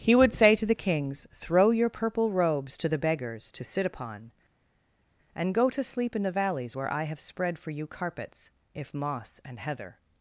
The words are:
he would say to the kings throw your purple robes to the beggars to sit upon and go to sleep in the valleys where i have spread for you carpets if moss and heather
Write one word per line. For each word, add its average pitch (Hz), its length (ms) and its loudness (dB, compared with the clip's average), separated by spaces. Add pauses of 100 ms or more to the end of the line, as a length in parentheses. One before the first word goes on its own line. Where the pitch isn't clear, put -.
he 233 140 6
would 247 180 6
say 220 220 8
to 220 100 -2
the 220 160 0
kings 143 500 -2
throw 185 380 4
your 233 200 2
purple 226 420 0
robes 160 480 0
to 165 100 0
the 156 80 0
beggars 135 540 -2
to - 120 -8
sit 185 220 -2
upon 113 460 -8 (1040)
and 180 180 0
go 247 160 4
to 269 140 -2
sleep 247 320 -2
in 202 80 0
the 190 80 0
valleys 170 440 -4
where 135 160 -4
i 151 140 -2
have 156 160 -6
spread 175 380 -4
for - 140 -8
you 151 140 -6
carpets - 640 -8 (220)
if - 200 -10
moss 143 500 -6
and 123 160 -12
heather 113 380 -8 (220)